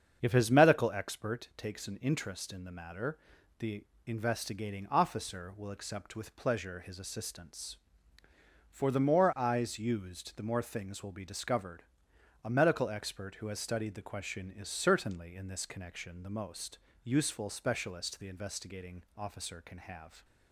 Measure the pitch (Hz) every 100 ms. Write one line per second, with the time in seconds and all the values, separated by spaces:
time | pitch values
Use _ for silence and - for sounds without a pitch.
0 | _ _ 120 127 110 135 160 - 113 98
1 | - - 107 117 - - 110 104 - 101
2 | 127 156 104 92 - 95 90 87 85 87
3 | 127 156 - - _ _ 113 104 - _
4 | - 113 117 110 - 101 107 98 98 147
5 | 175 - - 95 90 101 101 101 - 101
6 | - 110 104 - 135 113 92 90 92 92
7 | 95 - - - 87 - - - _ _
8 | _ - - _ - _ _ - 139 131
9 | 139 165 185 139 123 120 117 - 113 113
10 | 92 87 - - 107 117 - 113 98 101
11 | 101 95 92 101 - 120 92 85 - _
12 | _ _ _ _ 110 123 165 - 117 104
13 | - - 98 - 110 107 - 113 110 98
14 | - 101 - - 92 101 104 - 175 185
15 | - 90 85 92 95 95 - 101 87 -
16 | 90 87 95 107 95 - - - _ _
17 | 117 139 147 - 101 - 131 117 104 87
18 | - - 98 90 101 - 92 95 90 90
19 | - - 104 - - 85 - 87 - 87
20 | 80 - _ _ _